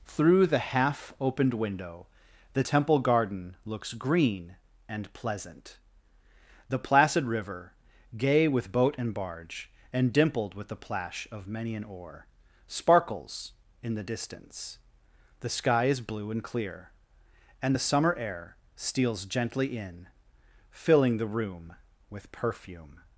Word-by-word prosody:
Through 175 +4 +6
the 150 - +3
half 135 +2 0
opened 130 0 +2
window, 95 -5 -6 0.5
the 135 - +2
Temple 145 +3 +4
Garden 100 -8 +1
looks 110 +1 -7
green 115 - 0 0.3
and 105 -3 -8
pleasant; 105 -6 -8 0.9
the 130 - 0
placid 140 +3 +5
river, 100 -6 -6 0.4
gay 145 +6 +5
with 120 -9 -1
boat 125 +4 +3
and 120 -3 -3
barge, 85 -4 -9 0.2
and 125 -1 +2
dimpled 135 - +2
with 105 0 -11
the - - -8
plash - - -7
of 100 -3 -12
many 110 +1 -6
an 105 - -6
oar, 95 -4 -15 0.4
sparkles 170 0 +2 0.3
in 115 -1 -4
the 105 -2 -6
distance; 60 - -9 0.6
the - - -5
sky 120 +1 +2
is 140 -1 +2
blue 110 -2 -8
and 115 0 -4
clear; 110 -7 -7 0.7
and 130 +1 +2
the 130 - +2
summer 145 +6 +4
air 95 -7 -8 0.2
steals 115 -7 -1
gently 120 +5 -2
in, 90 -3 -12 0.6
filling 135 -8 +4
the 115 0 -2
room 95 -6 -6 0.3
with 100 -1 -14
perfume. 90 -10 -7
115 Hz, 130 wpm, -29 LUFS, 100-135 Hz, 0.9 s, Through